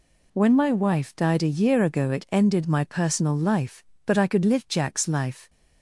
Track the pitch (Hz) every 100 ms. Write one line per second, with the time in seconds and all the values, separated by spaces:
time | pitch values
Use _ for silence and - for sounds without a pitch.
0 | _ _ _ 190 220 254 294 220 202 165
1 | 135 - 165 165 160 147 226 262 180 147
2 | 135 135 - 196 208 185 165 151 147 -
3 | 170 - 156 147 170 208 127 - - -
4 | - 208 190 202 196 247 - 170 139 -
5 | - 151 131 - - _ _ _